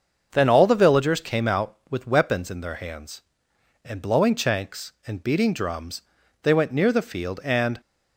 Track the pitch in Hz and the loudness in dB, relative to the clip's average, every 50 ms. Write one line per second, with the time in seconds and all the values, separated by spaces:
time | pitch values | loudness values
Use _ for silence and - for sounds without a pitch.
0 | _ _ _ _ _ _ - 139 139 127 117 131 175 202 240 208 202 160 139 139 | _ _ _ _ _ _ 0 2 4 6 6 6 6 6 4 4 6 6 6 4
1 | 135 151 165 - - - - 113 113 113 98 95 107 - _ _ _ _ 135 127 | 2 0 -4 -4 -4 -4 -4 -2 0 0 0 0 -2 -4 _ _ _ _ -10 -8
2 | - 117 117 147 160 - 110 90 87 - 95 87 85 85 80 - 87 85 80 78 | -4 2 2 2 2 2 -2 -6 -4 -8 -10 -10 -10 -10 -10 -10 -12 -12 -12 -14
3 | 76 - - - _ _ _ _ _ _ _ _ _ _ _ _ _ - 110 90 | -14 -18 -18 -20 _ _ _ _ _ _ _ _ _ _ _ _ _ -12 -12 -10
4 | 85 98 113 139 196 240 220 - - 127 110 95 98 - - - - - _ _ | -2 0 2 4 4 2 0 0 0 0 -2 -2 -4 -10 -14 -16 -16 -18 _ _
5 | _ - 107 95 _ 117 143 175 226 226 175 - 101 87 82 80 82 85 - - | _ -10 -10 -6 _ -2 0 0 0 0 0 -2 -4 -6 -6 -8 -10 -12 -14 -16
6 | _ _ _ _ _ _ _ _ - 147 156 160 156 - 123 139 175 240 233 233 | _ _ _ _ _ _ _ _ 0 2 2 4 2 0 0 0 0 2 0 0
7 | - - - 92 87 90 95 - - 139 123 120 120 120 120 - _ _ _ _ | -4 -4 -8 -6 -6 -6 -8 -8 -4 -2 0 0 0 -2 -4 -6 _ _ _ _
8 | _ _ _ | _ _ _